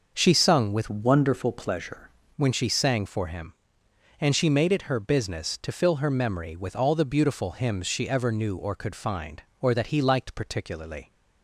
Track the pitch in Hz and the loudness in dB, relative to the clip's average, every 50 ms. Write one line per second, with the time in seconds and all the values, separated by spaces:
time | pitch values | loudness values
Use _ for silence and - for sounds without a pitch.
0 | _ _ _ - - 190 160 - - - 170 139 110 101 101 110 110 - 107 104 | _ _ _ 4 4 6 6 6 6 6 6 4 4 2 0 -2 -2 -2 -6 0
1 | 107 123 135 147 139 139 123 - - 123 - - - 110 95 85 - - - - | 4 6 6 6 6 4 0 0 0 -2 -2 -2 -6 -4 -4 -4 -6 -10 -14 -16
2 | - - _ _ _ _ _ - 147 131 120 - 127 107 - - - 139 123 107 | -18 -20 _ _ _ _ _ 0 0 0 0 0 -2 -2 0 0 0 0 0 0
3 | 98 - - 107 92 80 87 87 82 87 _ _ _ _ _ _ _ _ _ _ | -2 -4 -4 -6 -6 -4 -6 -10 -12 -14 _ _ _ _ _ _ _ _ _ _
4 | _ _ _ _ 156 143 139 - - 160 143 139 156 180 202 185 - - 143 113 | _ _ _ _ 0 0 2 2 2 4 4 4 4 2 2 -2 0 -2 -4 -4
5 | 101 - 143 139 110 92 90 80 78 - - - - - - - 175 180 165 131 | 0 0 0 0 0 -2 -6 -6 -6 -8 -8 -6 -8 -10 -2 2 2 2 2 2
6 | 147 147 135 127 127 113 98 87 82 80 82 87 95 92 - - 127 143 160 160 | 0 0 0 0 0 0 -2 -4 -6 -10 -10 -8 -8 -8 -2 0 0 2 2 2
7 | 156 127 139 147 151 147 - - 107 90 - - 127 120 104 92 87 - - - | 0 0 2 2 2 2 2 -2 -6 -6 -4 -2 -2 -2 -2 -2 -4 -4 -4 -4
8 | 120 - 131 131 120 120 113 107 113 107 95 - - 101 95 _ - 107 87 - | -2 -2 -2 0 0 0 0 0 -2 -2 -4 -4 -4 -6 -6 _ -8 -10 -8 -6
9 | - 117 101 87 76 78 73 - - _ _ _ - 127 120 120 107 - 151 151 | -6 -4 -4 -4 -6 -8 -12 -16 -20 _ _ _ 0 2 2 2 0 0 0 2
10 | 135 131 131 131 _ - - - 107 _ - - - - 90 80 80 80 76 73 | 4 4 2 2 _ -6 -10 -10 -8 _ -6 -8 -6 -6 -10 -10 -8 -10 -10 -12
11 | - _ _ _ _ _ _ _ | -12 _ _ _ _ _ _ _